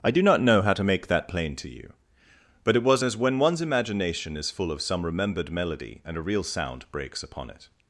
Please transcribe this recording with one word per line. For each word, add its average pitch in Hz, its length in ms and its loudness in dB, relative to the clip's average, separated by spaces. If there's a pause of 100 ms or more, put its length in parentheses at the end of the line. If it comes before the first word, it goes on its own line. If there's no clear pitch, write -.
I 120 80 2
do 160 100 4
not 190 200 6
know 113 200 6
how 101 120 4
to 98 100 0
make 98 240 0
that 85 200 2
plain 82 280 -4
to - 120 -12
you; - 240 -16 (720)
but 120 120 4
it 120 80 4
was 131 200 4
as 120 140 -2
when 127 220 0
one's 160 240 2
imagination 104 720 -2
is 76 140 -6
full 90 200 -4
of 73 120 -6
some 87 220 -4
remembered 85 460 -2
melody 80 540 -6
and 82 120 -10
a 82 60 -6
real 98 200 -2
sound 65 500 -6
breaks 69 300 -8
upon 65 280 -12
it. - 180 -20 (220)